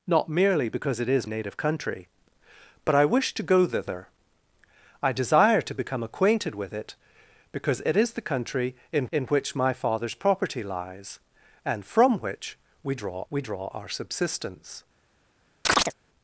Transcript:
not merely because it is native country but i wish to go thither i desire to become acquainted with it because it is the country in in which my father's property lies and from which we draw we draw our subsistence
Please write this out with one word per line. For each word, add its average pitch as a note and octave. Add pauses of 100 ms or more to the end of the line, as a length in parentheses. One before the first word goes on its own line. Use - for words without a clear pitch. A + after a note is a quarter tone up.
not E3+
merely D#3+
because B2
it A#2
is B2+
native A2
country A2 (800)
but C#3+
i C#3+
wish B3
to G#3
go F#3
thither G2 (920)
i C3+
desire D#3
to B2+
become A#2+
acquainted F#3+
with G2+
it G#2+ (560)
because -
it D#3
is A3+
the -
country B2+ (160)
in C3+
in C#3
which C#3+
my C3
father's A2+
property F3
lies F#2 (480)
and A2
from A#3
which - (260)
we C3+
draw F#2+
we C#3+
draw G2
our G#2
subsistence - (1400)